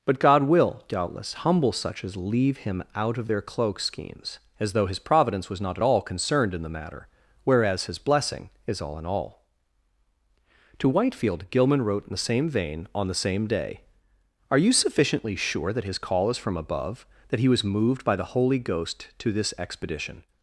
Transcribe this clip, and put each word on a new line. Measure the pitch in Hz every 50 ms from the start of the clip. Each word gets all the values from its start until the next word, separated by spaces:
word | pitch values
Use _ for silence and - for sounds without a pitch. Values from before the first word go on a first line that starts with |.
| _
But | - 135 -
God | - 143 139 147 139
will, | 139 170 175 135 95 - - -
doubtless, | - - 92 87 - - - 104 - -
humble | - - 160 180 180 143 113
such | 98 - - 85 - - -
as | 95 92
leave | 95 87 101 110 120 131 139 135
him | - - 107 95 92 - _ -
out | 104 107 113 117
of | 123 110
their | 113 110 101
cloak | - - - - 117 107 92 -
Schemes, | - - - - - - - - - - - - _ _ _ _
as | 107 104 95
though | 110 101
his | 92 92 -
Providence | _ - 156 160 147 117 98 95 90 -
was | 98 87
not | 95 92 90
at | 95
all | 110 131 127 101
concerned | - - 92 85 - - 151 147 123 98 90
in | 85
the | 80 78
matter | 80 78 76 80 - 64 - _ _ _ _ _ _ _ _
whereas | 135 131 120 113 101 95 107 -
his | - 87 -
Blessing | - 139 143 147 - - - - 90 92 _ _ _
is | - 104 -
all | 82 73 76 80
in | 80
all." | 85 98 95 67 - - _ _ _ _ _ _ _ _ _ _ _ _ _ _ _ _ _ _ _ _ _ _ _ _ _ _ _ _ _
To | - 135
Whitefield, | 131 185 240 262 - - - 104 87 82 92 -
Gilman | - 127 127 135 143 139
wrote | 120 104 101 101 -
in | -
the | - -
same | - - 117 123 156 165
vein, | 139 107 87 73 76 80 87 - _
on | 101 98 92
the | 90
same | - - 101 92 101 110
day: | 107 117 90 69 50 - - _ _ _ _ _ _ _ _ _ _ _ _ _ _
"Are | 135 139
you | 175 233
sufficiently | 247 - - 403 - - 143 - - - - 110 98
sure | 85 - - - 90 73 92
that | 113 123 101
his | 95 92 -
call | - - 95 90 95 113
is | 123 -
from | - 113 92
above, | 82 80 - 82 69 65 87 120 - - _ _ - _ -
that | - 113
he | 127 131
was | 123 110
moved | - 101 98 107 110 120 135 127 -
by | 117 101
the | 92 87 -
Holy | - 127 127 127 135 127
Ghost | 120 - 95 85 82 - - - - - _ _
to | - 117
this | 98 107 104 - - -
Expedition? | 90 - - _ - 85 78 76 - - - - _ _ _ _